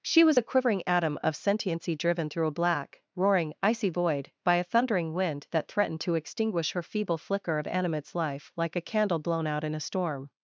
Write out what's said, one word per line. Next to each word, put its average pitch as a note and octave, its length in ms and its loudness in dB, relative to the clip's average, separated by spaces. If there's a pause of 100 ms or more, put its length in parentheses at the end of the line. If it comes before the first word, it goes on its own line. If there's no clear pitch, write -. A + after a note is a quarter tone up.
She - 200 6
was D4+ 160 6
a A3+ 60 4
quivering A#3+ 440 2
atom E3+ 360 2
of - 120 0
sentiency F3 600 -2
driven E3+ 340 0
through E3 180 -2
a D3+ 40 0
black, E3 520 -2 (120)
roaring, F3+ 460 2
icy G#3+ 280 0
void D#3+ 420 0 (140)
by F3 100 4
a F3 80 0
thundering G3 500 0
wind D#3+ 380 -2
that D#3+ 160 0
threatened F3+ 340 -2
to E3+ 140 0
extinguish F3 560 -2
her F3 120 -4
feeble F#3+ 340 -2
flicker F3 420 -2
of D3 80 -4
animates E3+ 480 -2
life D3 400 -4
like E3 200 -2
a F3 60 -2
candle G3+ 380 0
blown E3 260 -2
out D3+ 200 -2
in D3+ 100 -2
a D3+ 60 -4
storm. D3 480 -4 (240)